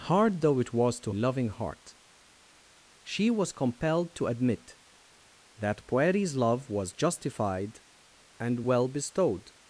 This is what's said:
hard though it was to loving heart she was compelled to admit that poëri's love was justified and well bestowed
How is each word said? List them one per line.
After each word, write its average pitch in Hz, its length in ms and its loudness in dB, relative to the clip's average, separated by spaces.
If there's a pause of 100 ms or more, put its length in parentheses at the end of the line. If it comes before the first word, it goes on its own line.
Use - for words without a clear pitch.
hard 190 360 2
though 147 160 4
it 123 160 0
was 120 280 2
to 110 120 -4
loving 123 380 0
heart - 460 -10 (1040)
she - 280 0
was 214 220 0
compelled 160 640 -2
to - 120 -2
admit 120 500 -2 (800)
that 104 280 -4
poëri's 165 520 0
love 120 320 2
was 101 240 -4
justified 110 880 -4 (580)
and 120 220 -2
well 123 280 2
bestowed 139 680 -2 (160)